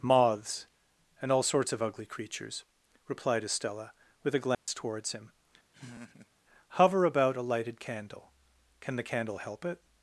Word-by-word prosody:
"Moths, 120 Hz, -4 st, +5 dB, 0.6 s
and 135 Hz, -, -2 dB
all 130 Hz, 0 st, +6 dB
sorts 135 Hz, -3 st, +3 dB
of 115 Hz, -, -2 dB
ugly 110 Hz, 0 st, -4 dB
creatures," 110 Hz, +1 st, -8 dB, 0.4 s
replied 115 Hz, -2 st, 0 dB
Estella, 105 Hz, +1 st, -3 dB, 0.3 s
with 145 Hz, -, 0 dB
a 145 Hz, -, +4 dB
glance 125 Hz, -1 st, -1 dB
towards 110 Hz, -2 st, -4 dB
him, 110 Hz, -2 st, -11 dB, 1.4 s
"hover 185 Hz, 0 st, +8 dB
about 135 Hz, -5 st, +4 dB
a -, -, -2 dB
lighted 115 Hz, -1 st, -2 dB
candle. 105 Hz, -4 st, -10 dB, 0.5 s
Can 130 Hz, -2 st, -5 dB
the 120 Hz, -, -2 dB
candle 115 Hz, -4 st, -3 dB
help 105 Hz, -, -10 dB
it?" 175 Hz, +1 st, -5 dB
120 Hz, 145 wpm, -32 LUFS, 110-130 Hz, 1.4 s, hover